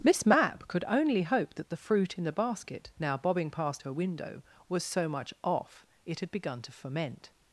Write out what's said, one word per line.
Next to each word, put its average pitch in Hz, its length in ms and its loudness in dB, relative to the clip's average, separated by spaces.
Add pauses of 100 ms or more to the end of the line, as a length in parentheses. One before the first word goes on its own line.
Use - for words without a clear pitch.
Miss 339 220 6
Mapp 269 420 4
could 175 200 -2
only 262 340 2
hope 175 320 0
that - 160 -10
the 165 80 -6
fruit 196 400 2
in 175 60 -4
the 160 80 0
basket - 680 -4
now 143 200 0
bobbing 175 340 0
past 147 320 -4
her 135 120 -8
window 170 500 -4 (260)
was 180 160 0
so 170 240 -2
much 139 340 -6
"off" - 420 -2 (200)
it 165 160 -6
had 180 100 -6
begun 139 320 -6
to - 80 -16
ferment. - 600 -8 (220)